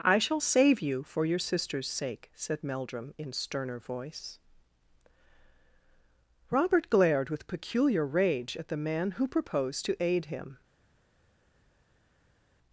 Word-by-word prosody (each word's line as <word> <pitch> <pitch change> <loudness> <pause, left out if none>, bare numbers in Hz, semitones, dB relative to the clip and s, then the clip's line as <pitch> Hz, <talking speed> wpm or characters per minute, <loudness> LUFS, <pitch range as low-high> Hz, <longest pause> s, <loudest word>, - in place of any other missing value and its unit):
I 185 +2 +7
shall 310 +9 +2
save 265 -4 +6
you 135 -4 -2
for 160 +1 -2
your 170 +2 +1
sister's 175 -7 -2
sake," 130 -7 -5
said 155 0 -5
Meldrum 130 -2 -6
in 145 -4 -9
sterner 130 -2 -4
voice. 125 +6 -9 2.1
Robert 335 +6 +3
glared 160 - +5
with 155 -2 -6
peculiar 215 - +1
rage 150 -5 +1
at 165 - -10
the 160 - -3
man 160 +5 -2
who 265 +7 -1
proposed 145 - -2
to - - -2
aid 175 -1 +1
him. 135 -5 -10
160 Hz, 125 wpm, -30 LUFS, 135-190 Hz, 2.1 s, I